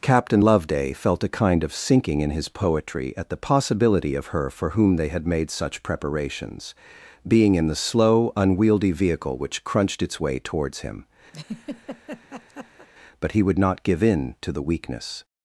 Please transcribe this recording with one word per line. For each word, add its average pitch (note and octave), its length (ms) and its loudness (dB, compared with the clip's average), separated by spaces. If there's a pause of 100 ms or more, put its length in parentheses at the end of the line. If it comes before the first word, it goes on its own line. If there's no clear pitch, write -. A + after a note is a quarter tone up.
Captain A#2+ 400 4
Loveday D#2+ 560 4
felt F2+ 300 0
a F#2 60 -2
kind F2+ 340 2
of - 100 -6
sinking F#2+ 480 2
in D2 80 0
his D2+ 200 -4
poetry D#2 680 -4
at - 140 -10
the - 60 -6
possibility G#2+ 800 2
of C#2 120 -6
her C#2 240 -4
for D#2+ 200 -6
whom G2 260 4
they D#2 120 -2
had D#2+ 180 -6
made D#2+ 240 -2
such - 320 -8
preparations D2 920 -6 (520)
being G#2 280 6
in E2 120 2
the D#2 80 0
slow, A2+ 600 2
unwieldy G2 560 2
vehicle D#2 460 -2
which C#2 260 -8
crunched G2+ 400 0
its - 160 -8
way C#2+ 180 -4
towards C#2+ 440 -6
him; G#1 240 -12 (2250)
but - 120 -4
he G#2 100 4
would F#2+ 160 2
not F#2 240 2
give F2 180 0
in D#2+ 400 0
to - 100 -6
the C#2+ 100 -6
weakness. C#2+ 600 -6 (220)